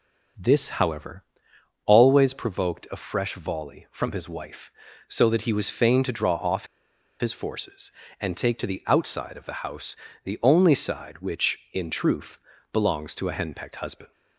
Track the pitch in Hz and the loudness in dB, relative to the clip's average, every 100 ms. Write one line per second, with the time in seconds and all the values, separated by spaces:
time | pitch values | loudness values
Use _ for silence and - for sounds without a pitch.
0 | _ _ _ - 98 147 - - 87 78 | _ _ _ -4 2 2 2 0 0 0
1 | - 90 _ _ _ _ _ _ - 107 | -10 -16 _ _ _ _ _ _ 6 8
2 | 131 139 135 - 110 92 90 85 - 87 | 10 6 4 0 -6 -2 -2 -4 -10 -12
3 | - 98 95 - 80 80 73 - - - | -6 -4 -4 -6 -6 -6 -6 -14 -20 -6
4 | 131 98 87 82 95 - - _ - - | -4 -4 -8 -10 -12 -18 -20 _ -20 -20
5 | _ - 117 110 117 104 101 - 117 127 | _ 2 2 4 0 0 -2 2 2 4
6 | 131 117 101 85 92 95 - _ _ _ | 0 0 0 0 0 -2 -6 _ _ _
7 | _ _ 120 - 85 - - - - - | _ _ -6 -4 -8 -6 -10 -10 -12 -12
8 | - - 101 90 123 117 98 95 - 139 | -20 -8 -6 -2 -2 -2 -6 -6 0 0
9 | - - - - - - 76 73 - - | 0 -6 -8 -12 -12 -10 -10 -6 -8 -8
10 | - - - 107 123 165 185 139 - 71 | -16 -12 -8 0 4 6 6 4 0 -4
11 | 73 78 92 82 - - _ 95 82 - | -10 -8 -8 -2 -4 -4 _ -6 -4 -2
12 | 165 80 - - _ _ _ 110 104 78 | 0 0 -6 -20 _ _ _ 0 0 -2
13 | 76 - 92 82 82 73 - - 78 - | -6 -4 -4 -4 -6 -6 -14 -10 -10 -10
14 | - _ _ | -16 _ _